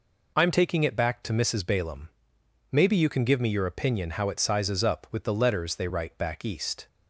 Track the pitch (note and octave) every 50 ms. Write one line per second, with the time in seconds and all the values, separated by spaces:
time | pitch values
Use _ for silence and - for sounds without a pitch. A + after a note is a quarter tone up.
0 | _ _ _ _ _ _ _ D#3 E3+ F3+ - - F3+ - - D#3+ D3+ C3+ A2 A2+
1 | A#2 A#2+ B2 _ - - A2+ A2+ A#2+ - - G#2+ F2+ - G#2 F#2+ E2+ D#2+ D2 C#2
2 | D2+ - _ _ _ _ _ _ _ _ _ _ _ _ - C#3+ F3 G3 G#3+ F3+
3 | D#3 C#3+ - C3+ A#2+ A#2 C#3 B2 B2 A2+ G#2 G2+ F#2+ F2+ - - - C3+ A#2+ G2+
4 | F2 E2 D#2+ - G#2 G2+ F#2 - - - G#2 G#2 G#2 G2+ G2+ F2+ G#2+ A2 F2+ -
5 | - - - G#2+ _ A2+ G#2 G#2+ B2 B2 G#2+ F2+ E2+ E2 - - F#2 F2+ F2+ E2+
6 | E2 D#2+ _ _ F2+ D#2+ D#2 _ - A2+ F2+ D2+ - - - - - _ _ _
7 | _